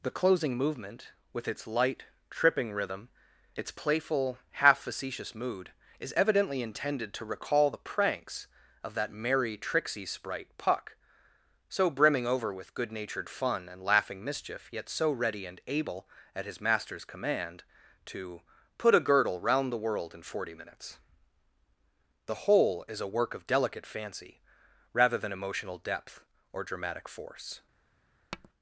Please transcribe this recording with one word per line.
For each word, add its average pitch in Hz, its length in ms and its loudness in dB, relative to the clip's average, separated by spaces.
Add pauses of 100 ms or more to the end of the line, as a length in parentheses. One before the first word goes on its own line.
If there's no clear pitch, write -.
The 127 80 -2
closing 165 460 4
movement, 123 540 -4 (200)
with - 160 -4
its 110 200 -6
light, 120 380 0 (260)
tripping 131 400 2
rhythm, 101 380 -4 (480)
its - 160 -6
playful, 147 640 0 (140)
half 139 280 8
facetious - 560 -8
mood, 110 360 -6 (260)
is - 160 -10
evidently 190 480 4
intended 117 520 -4
to 113 120 -8
recall 143 460 4
the 117 80 -4
pranks - 680 -2 (360)
of 113 120 -8
that 107 180 -2
merry, 117 440 0
tricksy - 480 -2
sprite, - 520 -8
Puck, - 400 0 (720)
so 185 200 2
brimming 139 380 4
over 120 260 0
with 92 200 -10
good 120 180 -4
natured 104 380 -6
fun 101 400 -4
and 92 160 -14
laughing 101 400 4
mischief, - 440 -8
yet 110 200 -10
so 156 240 0
ready 113 320 -2
and 90 200 -12
able, 127 440 -4 (260)
at 95 100 -4
his 98 140 -8
master's 104 460 0
command, 92 580 -6 (420)
to 90 360 -10 (360)
"put 226 180 6
a 156 100 4
girdle 123 340 4
round 127 320 2
the 113 120 -4
world 98 300 -2
in 85 100 -16
forty 90 300 -8
minutes." - 460 -16 (1300)
The - 180 -6
whole 127 460 6
is 107 100 -8
a 101 140 -4
work 117 200 0
of 95 140 -12
delicate 123 380 2
fancy - 560 -12 (500)
rather 120 260 6
than 101 140 -4
emotional 98 460 -4
depth - 480 -8 (260)
or 98 140 -6
dramatic 90 420 -6
force. - 540 -14 (1000)